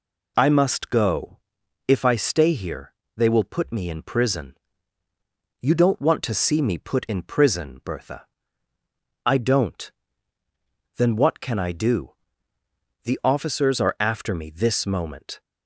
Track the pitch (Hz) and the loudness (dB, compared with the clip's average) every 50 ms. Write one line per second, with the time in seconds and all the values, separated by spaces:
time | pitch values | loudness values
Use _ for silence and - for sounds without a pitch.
0 | _ _ _ _ _ _ _ 120 127 147 147 143 139 131 - - - _ - 117 | _ _ _ _ _ _ _ 4 4 6 4 4 2 2 -2 -8 -6 _ 0 2
1 | 107 95 85 73 71 - - _ _ _ _ _ _ _ _ _ _ - 135 - | 2 2 0 0 -4 -10 -18 _ _ _ _ _ _ _ _ _ _ 2 2 4
2 | - 127 123 110 - - - 160 156 170 165 113 98 87 76 67 69 - _ _ | 4 0 2 2 -2 -2 2 2 2 2 2 -2 -4 -6 -8 -8 -10 -16 _ _
3 | _ _ _ 107 117 113 113 113 101 _ - - - - 117 107 90 87 80 80 | _ _ _ 0 2 4 4 4 2 _ -4 -6 -4 -2 -4 -4 -4 -4 -6 -8
4 | - - - 117 123 110 90 85 71 67 67 _ _ _ _ _ _ _ _ _ | -10 -4 -2 -2 0 0 -2 -6 -8 -12 -20 _ _ _ _ _ _ _ _ _
5 | _ _ _ _ _ _ _ _ _ _ _ _ - 131 165 156 170 185 185 _ | _ _ _ _ _ _ _ _ _ _ _ _ 0 0 4 4 4 2 2 _
6 | 139 156 160 - - - 110 - - - 156 160 147 110 90 80 _ - - 127 | 0 0 0 0 -2 -6 -4 -4 -2 0 0 0 0 0 -2 -4 _ -4 -4 -4
7 | - - 104 92 85 - - - 147 127 92 87 78 69 65 65 _ - 78 69 | -2 -2 -6 -6 -6 -6 2 4 4 4 4 -2 -8 -10 -14 -12 _ -10 -10 -10
8 | - - 69 - - _ _ _ _ _ _ _ _ _ _ _ _ _ _ _ | -10 -14 -16 -16 -16 _ _ _ _ _ _ _ _ _ _ _ _ _ _ _
9 | _ _ _ _ _ 120 135 135 113 127 131 139 120 82 - - - - _ _ | _ _ _ _ _ 0 0 0 0 2 2 2 2 -2 -4 -12 -18 -18 _ _
10 | _ _ _ _ _ _ _ _ _ _ _ _ _ _ _ _ _ _ _ - | _ _ _ _ _ _ _ _ _ _ _ _ _ _ _ _ _ _ _ 0
11 | 123 120 110 107 131 156 - - - - 120 104 90 90 87 82 110 117 123 92 | 0 0 2 2 2 0 0 -2 -8 -6 -4 -2 -2 -4 -4 -2 0 0 0 0
12 | 65 - _ _ _ _ _ _ _ _ _ _ _ _ _ _ _ _ _ _ | -4 -8 _ _ _ _ _ _ _ _ _ _ _ _ _ _ _ _ _ _
13 | _ 117 127 - - 131 139 143 - 156 - - 143 135 131 - 107 92 - _ | _ -6 -4 0 0 0 0 0 -2 -6 -2 0 0 0 2 2 0 -2 0 _
14 | 107 110 110 - - - 95 82 78 78 76 82 107 117 - - - 101 95 92 | -2 -2 -2 -4 -4 -6 -4 -4 -6 -10 -4 -2 0 0 0 -2 -4 -2 -2 -2
15 | 85 78 71 71 _ - - - _ _ _ _ _ | -4 -6 -10 -14 _ -18 -20 -20 _ _ _ _ _